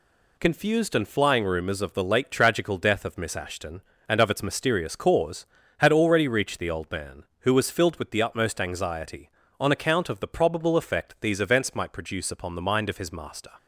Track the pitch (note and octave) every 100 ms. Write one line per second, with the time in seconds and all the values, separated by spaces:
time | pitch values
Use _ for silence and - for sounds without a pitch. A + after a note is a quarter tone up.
0 | _ _ _ _ E3+ D#3+ G3+ A3+ G#3 A#2+
1 | G#2 - C#3+ B2+ G2 F2+ F2+ G2 G2 -
2 | F#2 A2+ C#3 - A#2 A2 G#2+ F#2+ G#2 G2+
3 | F#2 - E2 - D2 - D#2 F2 _ _
4 | - A2 G#2+ - G2 - C3+ G#2 D#2+ -
5 | F3+ D3+ D#2+ F2+ - _ _ _ D3+ D#3
6 | E3 E3 D3 A2 G2 - E2+ D#2+ D#2 E2+
7 | C#2+ C2+ - _ B2+ C3 B2 - E3+ -
8 | - G#2+ A2+ A2+ A2 - F2+ F2+ F#2 E2
9 | D#2 D2 C#2+ _ _ _ C3+ C#3+ D#3+ E3
10 | E3+ A2+ - - E3 E3 E3 E3 - F2
11 | - - A2 G2 F#2+ B2 C3 A2 F2+ -
12 | F2 F#2+ - F2+ F2+ F2 F2+ G#2+ G#2 F#2+
13 | F2+ E2+ D2+ - - -